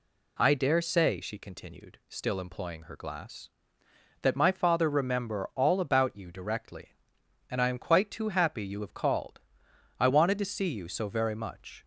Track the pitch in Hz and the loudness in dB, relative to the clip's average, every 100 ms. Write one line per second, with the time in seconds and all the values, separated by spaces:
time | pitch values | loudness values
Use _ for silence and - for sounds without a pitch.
0 | _ _ _ - 123 143 131 165 165 175 | _ _ _ 2 4 4 4 2 2 2
1 | 156 90 - 101 - 90 87 85 92 - | 2 0 -6 -10 -12 -12 -12 -14 -16 -20
2 | _ - 120 98 90 - 90 80 78 73 | _ -6 -2 -2 -4 -6 -6 -6 -12 -10
3 | 78 76 104 - - _ _ _ _ _ | -8 -8 -12 -16 -20 _ _ _ _ _
4 | _ _ 135 127 160 185 175 170 160 143 | _ _ 0 4 2 4 2 4 4 2
5 | 127 127 120 104 95 - 139 190 165 135 | 2 -2 0 -2 -2 0 2 2 2 4
6 | 131 101 90 95 92 110 - 80 - _ | 2 -2 -12 -8 -4 -4 -4 -16 -16 _
7 | _ _ _ _ _ 127 127 123 - 170 | _ _ _ _ _ -2 0 -2 4 4
8 | 214 - 214 180 165 - 98 101 104 - | 4 -4 -2 0 0 0 -6 -4 -6 -2
9 | 143 110 - - _ _ _ _ _ _ | 0 0 -2 -16 _ _ _ _ _ _
10 | 127 139 175 202 196 - 190 113 87 - | 4 6 4 2 -2 -2 -2 -2 -6 -4
11 | 104 110 113 110 107 - - - | -2 0 0 -2 -6 -8 -18 -18